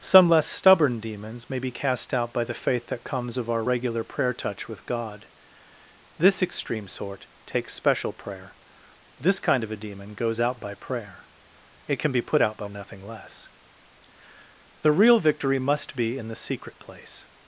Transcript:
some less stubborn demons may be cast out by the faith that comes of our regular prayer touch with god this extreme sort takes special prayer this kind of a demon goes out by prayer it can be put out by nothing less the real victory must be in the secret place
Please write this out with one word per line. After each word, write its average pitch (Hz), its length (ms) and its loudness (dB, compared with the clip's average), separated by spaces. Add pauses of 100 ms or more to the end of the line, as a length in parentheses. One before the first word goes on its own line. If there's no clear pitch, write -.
some 180 280 8
less 160 180 4
stubborn 151 540 4
demons 110 480 -10
may 131 100 -4
be 123 140 -4
cast - 400 -2
out 120 200 -2
by 120 120 -2
the 117 100 -6
faith 123 320 -2
that 123 160 -6
comes 123 340 -4
of 117 120 -4
our 113 160 -2
regular 117 420 -2
prayer 127 320 -2
touch - 340 -6
with 110 180 -12
god 110 420 -6 (880)
this 185 240 4
extreme 110 460 -4
sort 98 400 -8 (180)
takes - 280 -4
special 127 380 0
prayer 95 440 -12 (640)
this 175 180 2
kind 131 240 2
of 107 80 -6
a 107 60 -2
demon 101 380 -10
goes 113 260 -2
out 123 200 0
by 104 140 -8
prayer 104 520 -8 (600)
it 139 140 -2
can 151 100 0
be 123 120 2
put 139 200 2
out 107 160 2
by 107 80 -8
nothing 101 400 -12
less - 440 -14 (1300)
the 156 80 6
real 220 300 6
victory 139 400 2
must 143 340 -2
be 123 240 -2
in 110 80 -6
the 113 100 -6
secret - 440 -6
place - 460 -14 (220)